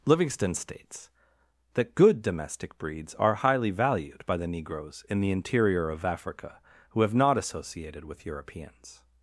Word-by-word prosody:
Livingstone 140 - +3
states - - -10 0.6
that - - -1
good 200 - +7
domestic 80 -8 -6
breeds 80 0 -9
are 110 0 +4
highly 130 -1 +2
valued 90 - -1
by 90 - 0
the 85 0 -5
negroes 80 -3 -9
in 105 -1 -1
the 100 -1 +1
interior 95 -4 +1
of 80 0 -8
Africa - - -6 0.3
who 110 - -1
have 110 0 +3
not 135 +3 +5
associated 80 -3 -7
with - - -15
Europeans. 60 0 -13
95 Hz, 150 wpm, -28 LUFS, 80-115 Hz, 0.6 s, good